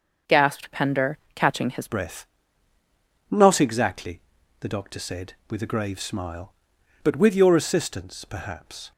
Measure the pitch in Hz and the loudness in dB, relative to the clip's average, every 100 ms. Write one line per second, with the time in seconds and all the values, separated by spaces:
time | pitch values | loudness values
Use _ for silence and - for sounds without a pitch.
0 | _ _ - 151 143 - - - 139 139 | _ _ 2 4 4 0 -16 -4 -2 0
1 | 131 156 _ - 151 - 123 - - 107 | -2 -4 _ 0 0 0 -6 -6 -6 -6
2 | 87 - - _ _ _ _ _ _ _ | -6 -12 -20 _ _ _ _ _ _ _
3 | _ _ _ 202 196 - 135 110 107 - | _ _ _ 6 6 6 0 2 -2 -2
4 | 90 85 _ _ _ _ 101 104 - - | -12 -14 _ _ _ _ -8 -8 -8 -12
5 | - 90 92 - _ 107 110 113 101 95 | -10 -10 -12 -18 _ -8 -4 -4 -4 -8
6 | - 101 90 85 92 _ _ _ _ _ | -8 -8 -8 -10 -16 _ _ _ _ _
7 | 156 131 220 190 185 165 - 180 - 98 | -2 4 2 6 6 6 2 -2 -2 -10
8 | 87 - - 95 92 87 _ - - | -12 -18 -12 -12 -10 -14 _ -18 -18